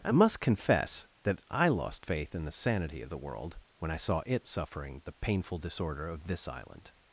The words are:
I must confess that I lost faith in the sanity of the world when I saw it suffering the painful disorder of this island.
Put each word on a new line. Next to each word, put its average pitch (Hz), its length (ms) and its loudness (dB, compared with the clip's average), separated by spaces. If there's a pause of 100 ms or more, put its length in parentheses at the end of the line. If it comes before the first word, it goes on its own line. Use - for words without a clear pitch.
I 101 80 2
must 202 280 8
confess - 680 2 (160)
that 98 180 0 (100)
I 160 160 2
lost 87 400 0
faith 78 280 -2
in 82 120 -4
the 76 80 -4
sanity 85 480 0
of 58 80 -10
the 78 80 -8
world 67 400 -8 (220)
when 80 120 -2
I 80 60 -2
saw 80 280 0
it 123 220 -2
suffering 71 560 -4
the - 80 -10
painful 95 480 -2
disorder 78 480 -4
of 82 220 -8
this 87 180 -2
island. 50 460 -12 (200)